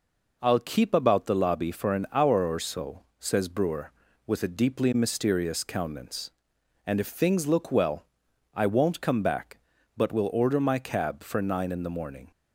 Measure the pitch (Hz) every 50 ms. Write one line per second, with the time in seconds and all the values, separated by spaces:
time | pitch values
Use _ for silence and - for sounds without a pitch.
0 | _ _ _ _ _ _ _ _ 123 123 123 120 - - - 220 233 220 - 165
1 | 131 120 104 98 - - 101 95 95 90 87 80 85 85 85 - - 104 98 98
2 | 98 - - 135 151 147 120 95 90 82 82 82 - - - 90 73 69 71 90
3 | _ _ _ _ - - - 101 95 85 87 104 98 85 78 73 73 - _ _
4 | _ _ _ _ _ - 107 - - 92 87 92 120 131 127 - 131 127 120 120
5 | 117 - - - - 107 95 90 87 82 80 - - - - 98 87 78 76 64
6 | 62 - - - - - _ _ _ _ _ _ _ _ _ _ _ 104 104 101
7 | 101 - - - 165 180 196 185 151 143 160 165 - - 135 110 90 78 76 76
8 | _ _ _ _ _ _ _ _ _ _ _ 95 107 101 104 123 147 170 170 -
9 | - 156 127 110 95 87 73 65 - _ - _ _ _ _ _ _ _ _ -
10 | 113 104 107 110 101 101 - 117 120 127 139 143 139 139 131 127 127 - - 98
11 | 80 76 76 - - - - 110 98 98 95 92 92 90 90 90 87 87 87 85
12 | 80 71 67 65 65 - _ _ _ _